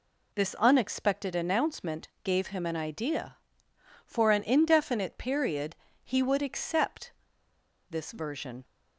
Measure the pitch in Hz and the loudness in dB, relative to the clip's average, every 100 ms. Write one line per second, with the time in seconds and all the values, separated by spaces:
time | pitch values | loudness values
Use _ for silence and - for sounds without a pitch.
0 | _ _ _ - 196 - 233 285 196 - | _ _ _ -4 -2 4 4 4 2 0
1 | 208 190 190 175 170 202 311 - 170 156 | -2 0 -4 -2 0 0 0 -2 -6 -6
2 | - _ - 185 190 190 175 165 156 151 | -10 _ -2 0 0 -4 -2 -2 -4 -4
3 | 247 320 151 - _ _ _ _ _ - | -2 -2 -4 -16 _ _ _ _ _ -20
4 | _ - 220 208 - 277 320 311 - 226 | _ 2 4 4 4 4 6 4 4 -2
5 | 190 - 247 285 247 147 151 - _ _ | -2 -4 -4 -2 0 -2 -4 -8 _ _
6 | - 262 262 277 277 - - 320 - - | -2 0 2 2 0 -4 -2 0 0 -4
7 | - _ _ _ _ _ _ _ _ 160 | -18 _ _ _ _ _ _ _ _ -8
8 | - 220 151 139 135 123 127 _ _ | -8 -8 -8 -6 -10 -10 -14 _ _